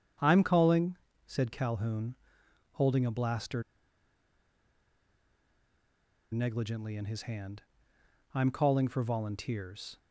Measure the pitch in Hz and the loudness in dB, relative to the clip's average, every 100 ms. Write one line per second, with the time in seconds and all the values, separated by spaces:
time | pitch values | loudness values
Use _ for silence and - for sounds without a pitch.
0 | _ _ 147 185 190 170 165 170 175 180 | _ _ 6 6 6 6 6 4 2 -6
1 | _ _ _ - 127 - 123 113 113 110 | _ _ _ -2 -2 -2 -4 -2 -2 -2
2 | 113 127 _ _ _ _ _ - 135 131 | -6 -10 _ _ _ _ _ 0 2 2
3 | 123 113 117 117 - 120 113 _ _ _ | 0 -2 -2 -4 -4 -6 -8 _ _ _
4 | _ _ _ _ _ _ _ _ _ _ | _ _ _ _ _ _ _ _ _ _
5 | _ _ _ _ _ _ _ _ _ _ | _ _ _ _ _ _ _ _ _ _
6 | _ _ _ 117 123 113 110 113 110 107 | _ _ _ -4 -2 -2 -4 -6 -6 -6
7 | 101 110 - 110 98 101 _ _ _ _ | -6 -8 -8 -8 -8 -12 _ _ _ _
8 | _ _ _ 139 131 - 147 135 131 131 | _ _ _ 0 0 2 2 4 2 0
9 | 117 117 107 101 - 110 92 98 - - | -2 -2 -4 -6 -6 -6 -8 -14 -16 -18
10 | _ | _